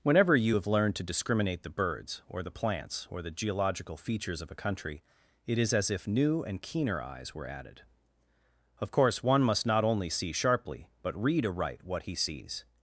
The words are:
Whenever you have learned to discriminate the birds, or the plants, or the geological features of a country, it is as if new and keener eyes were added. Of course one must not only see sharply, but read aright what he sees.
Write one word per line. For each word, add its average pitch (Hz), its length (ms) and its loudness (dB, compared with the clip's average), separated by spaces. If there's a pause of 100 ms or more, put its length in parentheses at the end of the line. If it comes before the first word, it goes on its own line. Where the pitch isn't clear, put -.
Whenever 175 320 8
you 113 200 4
have 104 140 2
learned 104 280 4
to - 80 -6
discriminate 92 600 0
the 82 60 -8
birds, 80 600 -4
or 92 120 -6
the 85 160 -8
plants, 95 540 -4
or 90 100 -6
the 82 120 -8
geological 95 640 -2
features 95 440 -4
of 80 80 -10
a - 120 -14
country, 82 420 -6 (420)
it 117 140 0
is 113 140 2
as 104 180 2
if 95 160 -2
new 147 340 2
and 95 200 -6
keener 107 420 -2
eyes 64 320 -12
were 67 140 -8
added. 67 320 -12 (1000)
Of - 140 -4
course 127 320 4
one 135 180 6
must 110 240 2
not 110 160 4
only 107 260 2
see 87 220 -4
sharply, 82 580 -2 (140)
but 90 180 -4
read 143 240 2
aright 87 380 -4
what 90 200 -4
he 90 120 -8
sees. - 480 -6 (200)